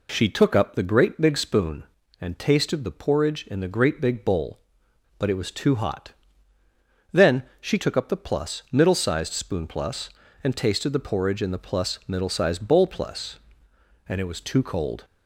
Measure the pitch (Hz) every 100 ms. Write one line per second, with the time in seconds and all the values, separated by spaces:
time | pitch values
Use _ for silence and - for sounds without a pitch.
0 | - - 110 - 214 156 - - 92 110
1 | 170 - 156 143 - 107 82 73 - _
2 | _ _ 90 87 - 147 - 165 110 -
3 | - 147 151 151 - 98 92 107 135 151
4 | 123 120 - 90 62 - _ _ _ _
5 | _ _ 101 95 87 - 147 123 95 -
6 | - _ _ _ _ _ _ _ _ _
7 | _ 165 190 127 - _ - 208 - 127
8 | - - - 85 - - _ 127 170 175
9 | - 80 80 - - 92 80 80 73 -
10 | - _ _ _ 139 - 110 98 156 139
11 | - 101 95 101 98 92 - 95 90 -
12 | - 92 92 - 82 85 104 165 185 -
13 | - - - - _ _ _ _ _ _
14 | - 95 92 85 - 135 127 90 71 57
15 | - _